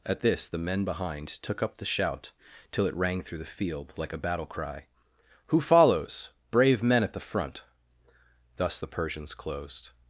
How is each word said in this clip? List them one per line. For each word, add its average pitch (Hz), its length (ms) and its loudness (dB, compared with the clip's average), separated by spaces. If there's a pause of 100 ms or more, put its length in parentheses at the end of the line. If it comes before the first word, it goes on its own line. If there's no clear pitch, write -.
At 98 160 -2
this - 280 2
the 85 100 -6
men 92 280 -2
behind 82 420 -4
took - 340 -6
up - 160 -4
the - 80 -10
shout 85 460 -4 (400)
till 101 160 0
it 80 80 -4
rang 90 260 -2
through 85 180 -10
the 80 60 -8
field 78 520 -6
like 80 160 -6
a 82 40 -8
battle 82 280 -4
cry: 73 400 -8 (600)
"Who 156 140 4
follows? 147 720 6 (200)
Brave 123 300 6
men 120 220 4
at - 100 -2
the - 60 -8
front!" - 440 -4 (960)
Thus - 240 -2
the 82 100 -6
Persians 78 460 -6
closed. 71 560 -10 (200)